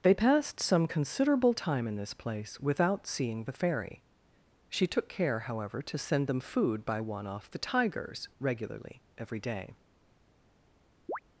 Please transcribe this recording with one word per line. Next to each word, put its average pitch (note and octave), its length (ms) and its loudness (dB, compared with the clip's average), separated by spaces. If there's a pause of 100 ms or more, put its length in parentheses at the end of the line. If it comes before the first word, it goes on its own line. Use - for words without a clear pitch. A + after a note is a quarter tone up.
They F#3+ 100 10
passed C4 460 4
some E3 280 4
considerable B3 680 4
time C3 340 0
in G#2+ 80 -2
this G#2 180 -6
place G#2+ 460 -6
without F3 460 2
seeing A2+ 380 -4
the C3 100 -8
Fairy, D#3 500 -4 (680)
she - 160 2
took - 240 -2
care, B2+ 320 0
however, A2 400 -6
to - 160 -8
send C#3+ 300 0
them B2+ 140 0
food A2+ 440 0
by A2 160 -2
one G#2 240 -6
off G2 240 -8
the - 100 -10
Tigers - 720 -2 (100)
regularly - 600 -4 (160)
every A2+ 220 -8
day. G2+ 340 -6 (1700)